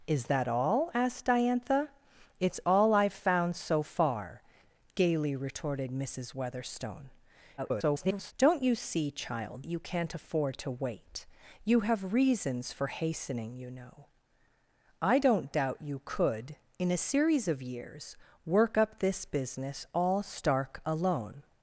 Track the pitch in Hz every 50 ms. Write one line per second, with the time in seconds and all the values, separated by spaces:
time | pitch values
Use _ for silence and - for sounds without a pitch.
0 | - - 156 135 117 - 139 131 127 123 117 120 131 151 196 269 320 339 - 240
1 | 247 254 - - - - 247 240 240 247 247 247 - - 269 277 302 294 - _
2 | _ _ _ - - _ _ _ 180 185 - - - 175 185 196 214 220 214 202
3 | 202 202 - - - 196 180 175 175 175 175 - - - 165 151 151 - - -
4 | 165 143 123 107 98 - - - _ - _ _ _ _ _ _ _ _ _ -
5 | 180 175 165 156 151 147 139 127 135 135 - - - 147 143 135 135 123 127 135
6 | 139 - - 131 123 - - 135 131 123 123 127 120 - - - - 110 92 -
7 | 139 - - - _ _ _ - - - - - 135 - 123 104 - 151 147 143
8 | - 190 202 196 - - - - 254 302 349 285 254 254 240 - - - - 175
9 | 151 143 - - - - 123 117 110 - - - 139 160 170 165 - - - 175
10 | 170 160 - 151 - - - 160 147 135 131 - - 143 127 123 135 123 110 -
11 | _ - - - - - - - - - - - - 208 233 233 202 214 233 196
12 | 190 185 202 254 269 262 254 208 - 139 127 123 123 - - - 139 131 - -
13 | 165 160 160 - - - 135 120 110 113 123 127 127 127 127 127 123 117 - -
14 | 139 _ _ _ _ _ _ _ _ _ _ _ _ _ _ _ _ _ _ _
15 | 160 180 233 285 269 262 226 180 135 139 - 151 135 131 120 - 151 143 143 135
16 | _ - - - 180 143 113 110 120 139 151 _ _ _ _ - 180 180 180 180
17 | - - - 277 302 330 320 277 208 180 151 135 135 127 123 120 - - - 147
18 | - - - - - - - _ _ 160 170 208 226 220 - 214 220 - - -
19 | - 190 190 - - - - 143 131 123 - 131 135 135 139 - - _ - 170
20 | 180 180 190 202 208 - - - - 156 135 131 135 - - - - 156 160 160
21 | 175 185 175 127 127 131 120 143 - _ _ _